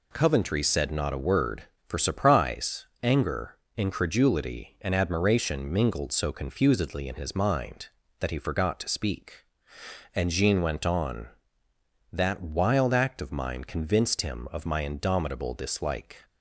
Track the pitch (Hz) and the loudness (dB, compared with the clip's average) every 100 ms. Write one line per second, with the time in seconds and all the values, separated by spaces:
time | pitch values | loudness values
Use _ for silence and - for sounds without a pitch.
0 | _ - 160 143 - 73 73 85 71 78 | _ 0 4 4 2 -2 0 0 0 0
1 | 73 67 71 95 60 - - _ _ 85 | -2 -2 2 2 2 -4 -14 _ _ -2
2 | - 87 139 131 67 58 - - - _ | -2 2 4 6 4 -4 -8 -8 -16 _
3 | 120 139 92 60 - _ _ - 95 - | 2 2 2 -4 -8 _ _ -4 -2 0
4 | 87 107 135 82 64 60 - _ 98 95 | 0 4 4 2 -2 -8 -12 _ -2 0
5 | 90 82 95 117 - 71 69 92 117 73 | 2 2 4 2 0 -4 -2 2 2 0
6 | 69 - 73 - 71 - 139 113 80 73 | -4 -2 -4 -4 -10 2 4 4 0 -4
7 | 69 64 73 95 101 78 53 - - _ | -8 -8 -6 -2 0 0 -4 -12 -18 _
8 | _ _ 87 78 - 78 92 - - - | _ _ -4 -4 -2 0 0 -2 -6 -4
9 | 104 - - - _ _ _ - - - | -2 -4 -10 -20 _ _ _ -20 -18 -18
10 | - - 87 85 104 98 85 78 87 87 | -8 -2 0 4 4 4 0 0 0 0
11 | 71 57 55 _ _ _ _ _ _ _ | -2 -6 -12 _ _ _ _ _ _ _
12 | _ 82 92 98 82 78 95 135 127 123 | _ -2 -2 -2 -4 0 2 4 4 2
13 | 135 - 76 71 64 64 64 82 80 104 | 0 -4 -6 -4 -4 -6 -6 -4 2 4
14 | 117 - - 58 - 80 82 78 73 73 | 4 0 -4 -6 -8 -6 -2 -2 -2 -2
15 | 95 92 76 67 64 62 65 - 76 60 | 0 2 0 -4 -6 -6 -6 -4 -4 -4
16 | - - _ _ | -8 -20 _ _